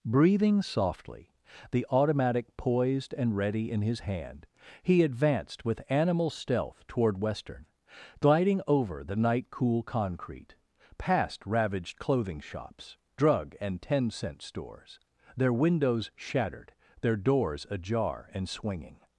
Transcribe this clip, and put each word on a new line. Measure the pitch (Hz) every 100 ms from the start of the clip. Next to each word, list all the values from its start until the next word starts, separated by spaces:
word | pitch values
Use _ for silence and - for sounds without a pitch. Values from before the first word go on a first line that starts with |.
Breathing | 113 127 165 202 208 202
softly, | - - 95 - - 57 - _ _ - -
the | 123 -
automatic | 131 147 143 127 120 120 -
poised | 131 123 127 135 -
and | - 120 101
ready | 101 110 110
in | 107
his | 104 113
hand, | - 92 65 73 - _ - -
he | - 180
advanced | 160 120 151 123 - -
with | 117 110 -
animal | 135 170 170 165
stealth | - - 117 71 - -
toward | - 113 95
Western, | 107 104 - - - _ _ - - -
gliding | 147 156 190 196
over | - 143 110 71
the | 73
night | 101 117 120 -
cool | - 123 117
concrete, | 113 117 98 85 - 65 - - _ _ _ -
past | - 180 110 -
ravaged | 98 113 110 98 85 -
clothing | - 131 95 78
shops, | - 78 - - - - _ -
drug | 151 113 76 -
and | 101 90
ten | - 143 120
cent | - 95 71
stores, | - - 78 53 - - _ _ _ -
their | 131
windows | 120 165 170 135 117 101 -
shattered, | - 139 98 - - _ _ -
their | 117 110
doors | 104 135 92 73 -
ajar | 101 87 113 98 60 -
and | 98 92
swinging. | - 107 92 69 76 _